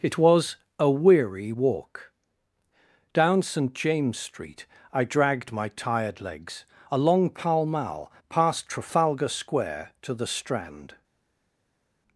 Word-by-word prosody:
It 180 Hz, -, -2 dB
was 165 Hz, 0 st, +5 dB, 0.2 s
a 145 Hz, -2 st, +4 dB
weary 135 Hz, -, +4 dB
walk. 125 Hz, +2 st, -3 dB, 1.0 s
Down 170 Hz, +4 st, +4 dB
Saint 135 Hz, -7 st, -3 dB
James 150 Hz, -5 st, -1 dB
Street -, -, -12 dB, 0.3 s
I 130 Hz, -2 st, +1 dB
dragged 140 Hz, -1 st, 0 dB
my 105 Hz, -1 st, -4 dB
tired 110 Hz, -1 st, -4 dB
legs, 85 Hz, -4 st, -11 dB, 0.3 s
along 170 Hz, +6 st, +3 dB
Pall 160 Hz, -2 st, 0 dB
Mall, 135 Hz, -, -5 dB, 0.2 s
past 165 Hz, -1 st, +1 dB
Trafalgar 160 Hz, -4 st, 0 dB
Square, -, -, -4 dB
to -, -, -5 dB
the -, -, -6 dB
Strand. 75 Hz, -2 st, -7 dB
140 Hz, 115 wpm, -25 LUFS, 115-160 Hz, 1.0 s, was